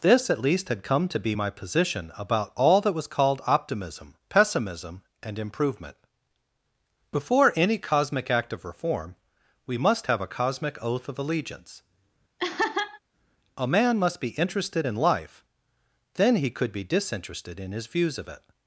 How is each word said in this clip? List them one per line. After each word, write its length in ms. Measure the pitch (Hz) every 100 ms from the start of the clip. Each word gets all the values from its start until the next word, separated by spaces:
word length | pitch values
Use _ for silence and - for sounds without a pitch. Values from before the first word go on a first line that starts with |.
This 300 | 170 254 262
at 100 | 113
least 280 | 131 185 -
had 140 | 107
come 240 | - 139 180
to 100 | 110
be 160 | 104
my 160 | 107 101
position 600 | - 98 156 175 98 82 -
about 360 | 101 113 104
all 260 | - 139 190
that 140 | 202
was 120 | 160 -
called 340 | - 139 135
optimism, 680 | - 143 - 110 90 - 73 _ _
pessimism, 760 | 196 208 156 104 82 85 90 _ _
and 160 | 113 104
improvement. 600 | 104 - 143 - 76 - _ _ _ _ _ _ _ _ _ _ _
Before 420 | 143 - 254 269 -
any 200 | 185 220
cosmic 540 | - 147 139 139 -
act 200 | 120 -
of 140 | 92
reform 520 | 87 - 165 113 82 - _ _ _ _ -
we 100 | 120
must 300 | 160 226 -
have 140 | 110
a 60 | 95
cosmic 560 | - 127 127 120 -
oath 260 | 117 123 -
of 100 | 131
allegiance. 640 | 143 165 - - - - _ _ _ _ _ _ 359 - 440 415 415 - _ _ _ _ _ -
A 100 | 127
man 300 | 180 247 226
must 240 | 180 -
be 160 | 123 -
interested 500 | 190 202 175 165
in 100 | 139
life, 480 | 107 165 107 78 - _ _ _ _ _ _ _
then 220 | - 214
he 160 | 220 139
could 200 | - 120
be 120 | 104
disinterested 760 | 92 185 - 104 - 82 - 87
in 120 | 92
his 160 | 107 110
views 320 | 170 170 131
of 80 | 82
it. 160 | 71 _ _